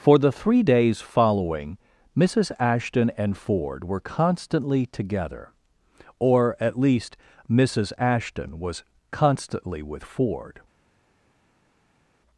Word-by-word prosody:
For 145 0 +9
the 145 0 +3
three 230 - +3
days 120 - +4
following 90 -10 0 0.4
Missus 185 +3 +2
Ashton 120 0 +1
and 105 -2 -2
Ford 70 -4 -4
were 95 +2 -5
constantly 160 - -1
together. 95 - -7 0.7
Or, 125 -1 +4
at 115 +2 -1
least, 130 -5 +1 0.3
Missus 115 -4 +2
Ashton 115 - -2
was 85 -2 -7 0.3
constantly 110 - -1
with 75 0 -12
Ford. - - -4
120 Hz, 100 wpm, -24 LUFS, 95-135 Hz, 0.7 s, For